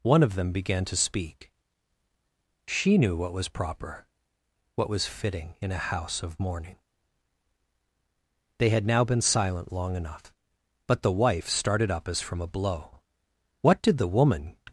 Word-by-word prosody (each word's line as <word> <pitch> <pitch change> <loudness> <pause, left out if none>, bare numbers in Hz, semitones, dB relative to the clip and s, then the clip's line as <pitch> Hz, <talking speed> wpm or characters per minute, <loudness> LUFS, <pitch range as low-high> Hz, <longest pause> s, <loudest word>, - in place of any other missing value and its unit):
One 155 +2 +7
of 115 - +2
them 90 -1 -2
began 95 0 -2
to 95 - -6
speak. 90 -2 -1 1.1
She 200 +2 +3
knew 110 - +4
what 85 +1 -5
was 95 -1 -3
proper, 85 - -8 0.7
what - - -1
was 100 -2 -1
fitting 90 -6 -6
in 100 -2 -4
a 90 - -4
house - - -4
of 85 -2 -9
mourning. 90 -1 -6 1.8
They 115 - +4
had 110 -1 +1
now 115 +1 +5
been 120 0 +1
silent 95 -6 +2
long 90 0 -4
enough. 85 -2 -10 0.5
But - - +1
the - - +3
wife 105 -2 +1
started 105 0 +1
up 85 0 -5
as 85 0 -1
from 90 -1 -6
a 85 - -5
blow. 95 -2 -6 0.6
What - - +6
did - - +4
the - - +1
woman 90 - +2
95 Hz, 160 wpm, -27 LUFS, 85-110 Hz, 1.8 s, One